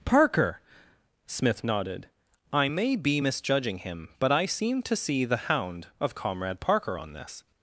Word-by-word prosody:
"Parker!" 290 +4 +5 0.7
Smith 115 -5 0
nodded. 100 -5 -3 0.4
"I 145 -1 +4
may 195 - +1
be 145 - +2
misjudging 135 -6 0
him, 85 -3 -10
but 130 +1 +3
I 155 +6 +4
seem 240 +6 -1
to 230 - 0
see 135 -9 0
the 125 -1 -1
hound 85 -2 -1
of - - -1
Comrade 95 0 -4
Parker - - +1
on 75 -1 -11
this. 75 - -13
130 Hz, 155 wpm, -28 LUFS, 95-150 Hz, 0.7 s, Parker